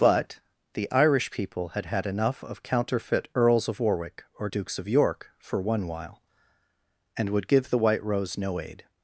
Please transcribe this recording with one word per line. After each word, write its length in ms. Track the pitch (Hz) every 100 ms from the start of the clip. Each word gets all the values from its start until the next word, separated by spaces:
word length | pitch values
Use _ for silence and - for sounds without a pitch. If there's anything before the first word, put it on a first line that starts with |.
But, 380 | 117 98 - - _ _ _
the 140 | - 101
Irish 360 | 123 156 139 -
people 400 | - 98 - 87
had 180 | 104 87
had 180 | 104
enough 360 | 98 101 113 135
of 220 | - 110
counterfeit 640 | - 123 120 120 - 101 -
Earls 340 | 127 120 117 113
of 120 | 104
Warwick 460 | 113 90 82 - - -
or 80 |
Dukes 320 | 104 104 95 -
of 120 | 92
York, 420 | 127 113 - - _
for 220 | - 101
one 260 | 95 110 90
while; 340 | 82 80 - _ _ _ _ _ _ _ _ _ -
and 140 | 101
would 160 | 104 -
give 240 | 139 131
the 80 | 123
White 240 | 110 107
Rose 340 | 104 101 98 -
no 220 | 98 87
aid. 280 | 80 80 _ _